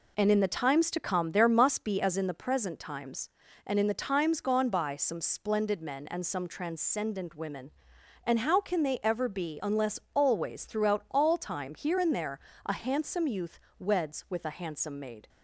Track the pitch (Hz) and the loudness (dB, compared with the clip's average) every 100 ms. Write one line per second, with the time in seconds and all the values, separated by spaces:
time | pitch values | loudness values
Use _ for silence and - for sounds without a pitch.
0 | _ - 202 208 190 - 247 302 330 - | _ 2 4 6 4 2 4 4 2 -2
1 | - 185 165 185 233 233 277 - - 190 | 0 0 2 4 6 8 4 4 -2 0
2 | 196 180 185 170 - 262 208 147 - 143 | 0 0 -2 -2 -2 -2 -2 -8 -8 -8
3 | 135 - - _ _ - - 208 208 196 | -8 -10 -12 _ _ -20 -2 2 2 0
4 | - 277 320 320 - 254 254 185 151 143 | 0 2 2 0 0 2 2 0 -2 -4
5 | - 170 - - 208 214 214 196 160 135 | -4 -4 -6 -6 0 0 0 -2 -4 -8
6 | 147 180 175 190 180 - 175 165 - 214 | -6 -6 -4 -4 -6 -6 -6 -4 -4 -2
7 | 220 190 175 147 156 143 131 _ - - | -2 -4 -6 -6 -8 -8 -12 _ -20 -20
8 | - - - 233 247 370 - 349 285 262 | -20 -8 0 0 4 2 2 0 0 0
9 | 220 220 254 196 170 151 202 214 214 - | 0 0 -2 -2 -6 -4 -2 0 0 -2
10 | _ 277 285 202 135 123 - 220 208 208 | _ 2 4 2 -2 -6 -8 0 2 0
11 | - 269 302 339 - 156 135 156 294 359 | 0 2 2 2 -2 -6 -6 -4 -2 2
12 | 349 202 151 139 - - - 196 240 277 | 2 0 -2 -8 -16 -12 -6 -4 -2 -2
13 | 302 349 320 202 170 - _ _ 190 196 | -2 -2 -2 -2 -6 -10 _ _ 0 0
14 | 156 - - 175 156 143 170 151 151 143 | 0 -8 -8 -6 -6 -6 -8 -6 -8 -8
15 | 135 110 - _ | -10 -12 -18 _